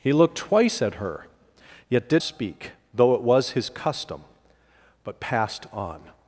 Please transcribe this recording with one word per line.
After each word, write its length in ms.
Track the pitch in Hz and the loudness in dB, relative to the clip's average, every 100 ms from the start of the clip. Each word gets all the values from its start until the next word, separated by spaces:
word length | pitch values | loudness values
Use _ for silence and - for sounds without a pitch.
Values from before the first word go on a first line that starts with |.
He 100 | 135 | 2
looked 260 | 147 165 - | 4 4 2
twice 440 | - 208 233 - | 0 2 2 0
at 140 | 110 | -4
her, 320 | 98 98 76 - _ _ _ - - _ | -4 -8 -8 -16 _ _ _ -20 -20 _
yet 200 | 123 - | -2 2
did 140 | 160 | 0
speak, 520 | - - 104 - - - _ | 0 -8 -10 -10 -18 -20 _
though 200 | 107 123 | 2 4
it 80 | 123 | 4
was 280 | 120 131 127 | 4 2 2
his 180 | 127 - | -4 -6
custom, 520 | - 156 - - 73 - _ _ _ _ _ _ _ | -6 -6 -6 -12 -14 -16 _ _ _ _ _ _ _
but 180 | - - | -16 -14
passed 460 | - 123 107 - - | -4 -2 -2 -6 -12
on. 280 | 107 92 78 - _ | -10 -10 -12 -20 _